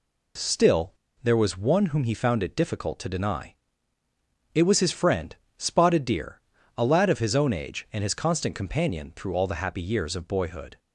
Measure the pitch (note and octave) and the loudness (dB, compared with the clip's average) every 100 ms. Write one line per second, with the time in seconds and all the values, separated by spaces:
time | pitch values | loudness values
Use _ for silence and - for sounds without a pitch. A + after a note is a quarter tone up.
0 | _ _ _ - - - A3 F2 E2 _ | _ _ _ -10 -4 4 4 4 -2 _
1 | _ _ A#2 A#2 G#2 F2+ G#2+ F#3 G3 D3+ | _ _ 2 4 2 0 0 2 2 0
2 | A#2+ G#2+ B2 A#2+ F2 - E3 G#2 E2 - | -2 0 0 0 -2 -2 -2 -2 -6 -6
3 | F#2+ F2+ G2+ D#2 - _ _ _ _ _ | -6 -4 -2 -4 -8 _ _ _ _ _
4 | _ _ _ _ _ D3+ E3+ G3+ F3+ - | _ _ _ _ _ 0 2 4 2 2
5 | F3 G2 D#2 - _ _ - - E3+ E3+ | 2 2 -2 -14 _ _ -2 4 4 2
6 | B2 F2 - - _ _ _ - A#2+ E3 | 0 -4 -4 -14 _ _ _ -2 2 4
7 | G3 D3 A2+ B2+ D3 F2 C#2 - - A2 | 4 2 0 2 0 -2 -6 -10 -8 -4
8 | G2+ - D#3+ E3+ A#2 - G2 C#3+ E3 E2 | -4 -2 -2 0 -4 -4 -4 -2 -2 -2
9 | C#2+ - G2+ F2 F#2+ F#2 F#2 F#2 F2 A2+ | -8 -8 -4 0 0 -2 -4 -4 -2 -2
10 | D2+ F2 D#2+ G2 E2+ D#2+ B1+ - _ | -2 -6 -2 -2 -2 -6 -14 -20 _